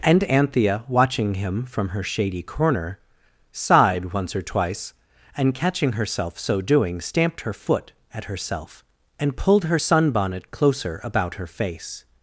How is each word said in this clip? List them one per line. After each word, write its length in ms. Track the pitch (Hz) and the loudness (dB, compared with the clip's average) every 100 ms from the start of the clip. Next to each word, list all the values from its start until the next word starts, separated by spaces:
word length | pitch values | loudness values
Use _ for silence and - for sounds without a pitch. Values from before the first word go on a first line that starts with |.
And 200 | 160 180 | 6 4
Anthea, 600 | 190 135 139 131 104 104 123 | 4 2 4 2 2 0 0
watching 480 | 127 131 - 104 | 2 2 2 -2
him 300 | 95 98 98 | 0 -2 -4
from 240 | 123 - 98 | -4 -4 -4
her 140 | 98 | -4
shady 380 | 87 - 98 90 | -4 -2 -2 -4
corner, 580 | - - 156 110 82 92 _ _ _ _ _ | -8 -2 0 0 -4 -10 _ _ _ _ _
sighed 640 | - - 165 107 92 90 | -12 4 6 6 2 -4
once 220 | 98 92 | -4 -4
or 60 | 98 | -6
twice, 520 | 90 104 87 98 - _ _ _ _ - | -4 -2 -2 -4 -12 _ _ _ _ 0
and 160 | 131 | 0
catching 400 | 131 180 - 139 | 2 -4 0 -2
herself, 460 | 110 107 - 85 - | 0 -4 -4 -4 -6
so 220 | - 101 | -2 -2
doing, 400 | 98 143 92 87 | 4 2 2 -4
stamped 400 | - 165 165 - | -4 0 0 -2
her 120 | 113 | -10
foot 400 | - - 110 - _ _ | -8 0 -2 -2 _ _
at 120 | 113 | -12
herself, 580 | - 98 - 82 - - _ _ _ - | -8 -8 -6 -8 -8 -18 _ _ _ -4
and 180 | 147 127 | -4 0
pulled 280 | - 202 | 4 4
her 140 | 165 165 | 4 -2
sunbonnet 760 | - 160 160 113 95 92 - | 2 4 4 2 -2 -4 -10
closer 500 | - 143 131 90 80 | 2 2 2 -6 -8
about 320 | 113 107 90 | -2 -2 -2
her 120 | - 87 | -6 -12
face. 580 | - 101 80 - - _ _ | -4 -6 -4 -14 -16 _ _